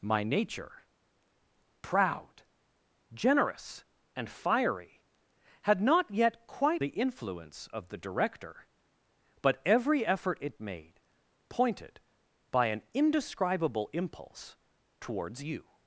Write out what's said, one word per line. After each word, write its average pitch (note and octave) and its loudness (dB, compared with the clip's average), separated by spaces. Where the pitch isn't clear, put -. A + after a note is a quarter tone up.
My G#2+ 0
nature, C3 -4
proud, - 0
generous, - 0
and A#2+ -6
fiery, E3 -2
had G#3 4
not C#4 4
yet A3+ 0
quite D4+ 0
the C#3+ 0
influence G2 -4
of G#2 -10
the G2 -8
Director, F#2+ -4
but C3+ 2
every B3 4
effort F#3 0
it C#3+ -6
made F2 -10
pointed, - -2
by B2 2
an G#2+ -2
indescribable F3+ 0
impulse, - -8
towards G#2+ -6
you. C#3+ -8